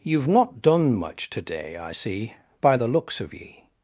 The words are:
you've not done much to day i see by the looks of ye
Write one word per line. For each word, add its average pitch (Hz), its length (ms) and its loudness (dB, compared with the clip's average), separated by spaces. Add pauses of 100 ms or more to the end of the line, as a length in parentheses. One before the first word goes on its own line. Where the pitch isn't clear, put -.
you've 156 240 0
not 202 340 2
done 156 340 6
much 82 340 -6
to - 120 -6
day 80 360 -8
i 85 160 -10
see 101 440 -6 (260)
by 135 160 6
the 120 140 0
looks 151 320 -2
of 82 140 -10
ye - 320 -18 (180)